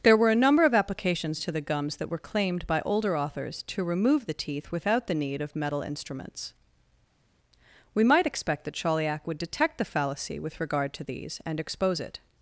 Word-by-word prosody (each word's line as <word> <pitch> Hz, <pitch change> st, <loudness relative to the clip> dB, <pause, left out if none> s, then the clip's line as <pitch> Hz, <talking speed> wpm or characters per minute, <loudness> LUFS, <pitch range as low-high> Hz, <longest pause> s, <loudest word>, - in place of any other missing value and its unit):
There 225 Hz, -2 st, +10 dB
were 225 Hz, 0 st, +6 dB
a -, -, +5 dB
number 275 Hz, +7 st, +7 dB
of 310 Hz, -, +6 dB
applications 180 Hz, -6 st, +1 dB
to 175 Hz, -, -3 dB
the 160 Hz, -1 st, -2 dB
gums 145 Hz, 0 st, -3 dB
that -, -, -6 dB
were 170 Hz, -, -3 dB
claimed 180 Hz, 0 st, -2 dB
by 160 Hz, -2 st, +1 dB
older 205 Hz, -3 st, +1 dB
authors 145 Hz, -1 st, -4 dB
to 190 Hz, -, -3 dB
remove 225 Hz, +11 st, +2 dB
the 155 Hz, -, -4 dB
teeth 145 Hz, -1 st, -6 dB
without 210 Hz, +8 st, +1 dB
the 185 Hz, -, -1 dB
need 145 Hz, -2 st, -2 dB
of 150 Hz, 0 st, -6 dB
metal 145 Hz, -2 st, -2 dB
instruments. 145 Hz, -2 st, -8 dB, 1.4 s
We 215 Hz, -, +4 dB
might 300 Hz, +8 st, +7 dB
expect 155 Hz, -, -2 dB
that 150 Hz, -, -7 dB
Chauliac 155 Hz, -1 st, -1 dB
would 165 Hz, -2 st, -4 dB
detect 305 Hz, -, 0 dB
the 230 Hz, -, -1 dB
fallacy 145 Hz, -4 st, -3 dB
with 155 Hz, -, -8 dB
regard 145 Hz, -3 st, -2 dB
to 155 Hz, -, -9 dB
these 130 Hz, +4 st, -8 dB
and 160 Hz, -1 st, -3 dB
expose 185 Hz, 0 st, -1 dB
it. -, -, -9 dB
165 Hz, 200 wpm, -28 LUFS, 150-210 Hz, 1.4 s, There